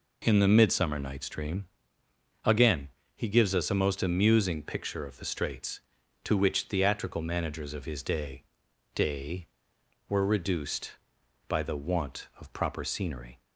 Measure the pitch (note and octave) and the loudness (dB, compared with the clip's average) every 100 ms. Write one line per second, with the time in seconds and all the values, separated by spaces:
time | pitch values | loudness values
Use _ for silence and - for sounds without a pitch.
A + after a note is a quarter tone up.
0 | _ _ - G#2 G2+ G#2+ G#2+ - E2 D2 | _ _ 2 4 6 8 6 4 0 0
1 | C#2 C#2 - - D2+ F#2 G2 _ _ _ | -4 -6 -8 -6 -4 -4 -6 _ _ _
2 | _ _ _ _ - A2 A#2+ D#2+ C#2+ _ | _ _ _ _ 2 4 4 4 -4 _
3 | _ _ A2 A2 G2+ F2+ - G2+ G2 F#2 | _ _ 2 4 4 2 0 0 0 0
4 | F#2 F2+ G#2+ A2+ F#2 D#2+ - - - E2 | 0 2 4 4 2 -4 -6 -8 -8 -8
5 | C#2+ - - - D#2+ C2 - - _ _ | -8 -10 -10 -4 -4 -4 -10 -12 _ _
6 | _ _ - G2+ G2 - - F#2+ F#2+ G#2 | _ _ -2 2 2 0 -2 2 2 0
7 | F2+ F2 E2 F2 E2 D#2 D2 D2 D2 D2+ | -4 -4 -2 -2 -2 -4 -6 -6 -6 -6
8 | - D#2+ C#2+ C2+ _ _ _ _ _ - | -4 -4 -4 -10 _ _ _ _ _ -2
9 | E2 C#2 C#2+ F2+ E2 _ _ _ _ _ | -2 -2 -6 -8 -10 _ _ _ _ _
10 | _ G2+ G2 G#2 F2+ F2 D2 - - - | _ 0 2 0 0 -2 -2 -8 -10 -18
11 | _ _ _ _ _ E2+ D2+ D2 D2 F2 | _ _ _ _ _ -2 -2 -4 -2 -2
12 | C#2+ - - - D2 - E2 D2+ C#2+ - | -2 -8 -16 -18 -16 -4 -4 -4 -8 -4
13 | F#2 C2 B1 - _ | -4 -6 -12 -20 _